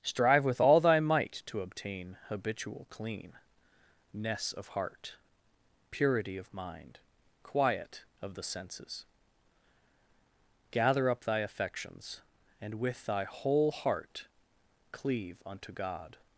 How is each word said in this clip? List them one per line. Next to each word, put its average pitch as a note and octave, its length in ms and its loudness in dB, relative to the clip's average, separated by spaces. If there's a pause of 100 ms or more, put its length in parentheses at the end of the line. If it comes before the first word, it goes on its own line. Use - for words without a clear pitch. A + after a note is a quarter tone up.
Strive C3+ 400 6
with B2+ 160 2
all D3+ 220 10
thy D#3+ 180 8
might D#3 460 0
to G#2+ 160 -4
obtain F#2 560 -8 (120)
habitual A2 600 -6
clean G#2+ 440 -8 (800)
ness G#2+ 440 -4
of G2 120 -12
heart, - 440 -6 (800)
purity A2+ 460 2
of F#2 160 -10
mind, E2+ 460 -10 (440)
quiet A#2+ 580 0 (220)
of G2 120 -8
the - 80 -8
senses. - 600 -10 (1700)
Gather C3 400 4
up - 140 -2
thy A2 160 2
affections, - 800 -6 (400)
and G#2+ 140 -8
with A#2+ 320 -4
thy G2+ 180 0
whole C#3+ 460 2
heart - 560 -4 (680)
cleave G#2+ 520 -4
unto F#2+ 280 -12
God. F2+ 460 -8 (180)